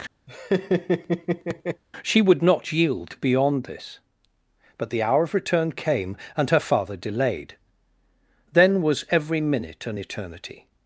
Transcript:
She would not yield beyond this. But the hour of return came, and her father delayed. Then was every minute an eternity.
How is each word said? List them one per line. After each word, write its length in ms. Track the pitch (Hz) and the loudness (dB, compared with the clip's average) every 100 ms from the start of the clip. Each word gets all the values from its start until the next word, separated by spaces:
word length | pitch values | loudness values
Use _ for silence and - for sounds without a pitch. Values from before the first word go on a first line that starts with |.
| - _ - - - 185 - 175 - 170 - 175 - 175 175 - 175 - _ - | -20 _ -20 -20 -4 -4 0 -4 -2 -4 -2 -6 -4 -6 -6 -8 -8 -10 _ -14
She 180 | - 220 | 0 2
would 220 | 196 156 | 6 6
not 300 | 170 160 - | 6 2 0
yield 460 | 156 165 101 87 - | 0 0 0 -6 -4
beyond 440 | 131 127 139 143 | 2 2 2 0
this. 360 | 127 76 - - _ _ _ _ _ _ _ - | -6 -14 -14 -20 _ _ _ _ _ _ _ -8
But 140 | 113 | -4
the 120 | 117 | -2
hour 220 | 107 139 | 2 2
of 100 | 165 | 2
return 380 | 196 - 170 160 | -2 0 0 0
came, 440 | - - 127 92 101 - - | -4 -2 -2 -2 -8 -8 -4
and 140 | 135 | 2
her 100 | 156 | 0
father 360 | - 120 95 95 | 2 0 0 -8
delayed. 600 | 107 107 131 82 73 - _ _ _ _ _ _ _ _ _ | -6 -2 -2 -2 -10 -20 _ _ _ _ _ _ _ _ _
Then 300 | 165 185 196 | 6 6 4
was 220 | 156 147 - | 2 0 0
every 300 | 170 151 160 | -2 0 -2
minute 460 | 151 135 80 80 - | 0 -2 -4 -10 -8
an 120 | 104 | -8
eternity. 680 | - - 92 82 - - _ _ | -8 -10 -10 -12 -16 -18 _ _